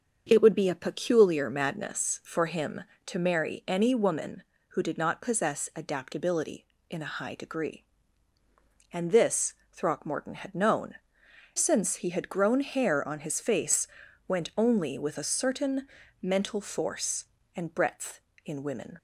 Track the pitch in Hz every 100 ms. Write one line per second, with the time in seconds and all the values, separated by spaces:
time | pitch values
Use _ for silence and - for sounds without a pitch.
0 | _ _ - 226 220 190 190 170 185 -
1 | - 240 196 156 135 143 139 - - -
2 | - - - - 165 170 139 - - _
3 | - 180 175 170 156 - - 185 226 254
4 | 202 - - - _ _ _ - 175 160
5 | 160 - - 226 160 147 - - 156 143
6 | - 160 175 165 - - _ _ _ 170
7 | 147 - 127 - - 165 151 - _ _
8 | _ _ _ _ _ _ _ _ _ 175
9 | 170 220 151 - - - _ - 170 143
10 | 156 143 - - - 170 214 151 - -
11 | _ _ - - - - - 277 175 -
12 | 175 180 - 185 202 262 277 269 233 147
13 | - 151 156 - - 190 113 - - -
14 | - _ - 185 156 - 233 226 151 135
15 | 147 143 151 - 262 262 277 269 269 -
16 | - _ 185 190 202 208 - - 160 -
17 | - - - _ _ - 165 - 165 -
18 | - - _ _ - 143 143 120 - -